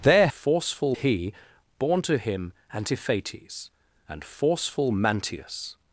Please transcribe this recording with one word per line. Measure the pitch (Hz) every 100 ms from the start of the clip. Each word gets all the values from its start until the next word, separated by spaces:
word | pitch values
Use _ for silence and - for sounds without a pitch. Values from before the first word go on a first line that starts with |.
There | 131 190 175
forceful | - - 170 - - 143
he | 127 139 98 90 - - _ _ _
born | 139 180
to | - 143
him | 113 95 90 - _
Antiphates, | 107 107 131 - 107 - - - - - _ _ _ -
And | 78
forceful | - - 143 170 - - 135
Mantius. | 98 107 107 - 73 - - - - _